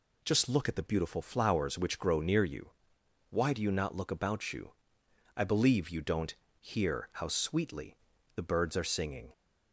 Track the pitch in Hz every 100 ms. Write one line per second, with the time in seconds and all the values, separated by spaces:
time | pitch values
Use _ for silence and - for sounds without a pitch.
0 | _ _ - - - 139 - - - 104
1 | 85 87 - 120 110 85 71 87 87 -
2 | 95 80 80 104 92 67 - _ _ _
3 | _ _ _ 101 135 127 104 95 98 92
4 | 92 90 98 107 - - 50 _ _ _
5 | _ _ _ - 95 107 127 117 80 82
6 | 73 80 80 - _ _ - 120 92 64
7 | - - 82 - - 156 165 - - -
8 | _ _ _ - 85 85 85 92 82 -
9 | 76 67 62 - _ _ _